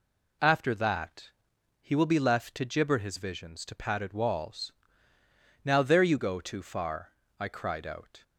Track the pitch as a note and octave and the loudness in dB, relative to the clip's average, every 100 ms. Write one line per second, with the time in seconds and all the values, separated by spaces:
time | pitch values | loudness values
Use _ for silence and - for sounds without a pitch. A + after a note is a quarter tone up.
0 | _ _ _ _ D3+ D#3+ - G#2 G#2+ F#2+ | _ _ _ _ 4 4 0 0 0 0
1 | D#2+ - - _ _ _ _ _ _ D3 | -6 -14 -20 _ _ _ _ _ _ 0
2 | D#3+ E3 C3 A#2+ - - B2+ D3+ D3+ C3+ | 2 4 4 2 0 -8 -4 0 2 0
3 | G2+ F2+ F#2+ F2 F2 E2 - - - G2+ | -2 -6 -8 -8 -12 -14 -14 -8 -4 -4
4 | G2 G2+ A#2 F2 D#2+ - - _ _ _ | -4 -2 0 0 -6 -10 -12 _ _ _
5 | _ _ _ _ _ _ C#3 C#3 C3 E3+ | _ _ _ _ _ _ 2 2 6 6
6 | F#3 C#3 G2+ F#2 - G2+ - G2+ E2 D#2+ | 6 4 0 -4 -6 -10 -8 -4 -4 -6
7 | - _ _ _ G2+ - F#2+ D#2+ D#2 D#2+ | -10 _ _ _ -10 -4 -4 -4 -6 -10
8 | - - _ | -14 -20 _